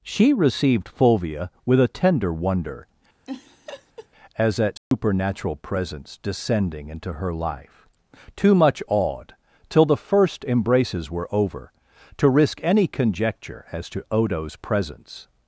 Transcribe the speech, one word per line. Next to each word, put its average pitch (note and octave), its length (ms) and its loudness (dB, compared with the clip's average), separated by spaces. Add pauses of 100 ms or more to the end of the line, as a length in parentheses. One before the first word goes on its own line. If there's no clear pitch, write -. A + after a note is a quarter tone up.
She C4 300 2
received C3+ 560 2
Fulvia F2+ 600 2 (140)
with B2+ 140 4
a B2+ 80 4
tender A#2 460 0
wonder, D#2+ 540 -4 (1500)
as A2+ 200 0
at G#2+ 220 -2
supernatural F#2+ 840 -2
presence F2 640 -8
descending F2+ 640 -4
into D#2 260 -10
her E2+ 200 -6
life, D#2+ 520 -8 (480)
too G3 220 4
much D#3 320 4
awed, E2+ 480 -4 (320)
till D#3 160 6
the C#3+ 140 4
first - 480 0
embraces A#2+ 680 0
were E2+ 200 -6
over, G2 420 -2 (420)
to C#3+ 140 4
risk C#3 340 2
any G3 240 4
conjecture G#2+ 840 -4
as - 160 -8
to - 200 -8
Odo's F#2+ 460 -2
presence. - 720 -6 (200)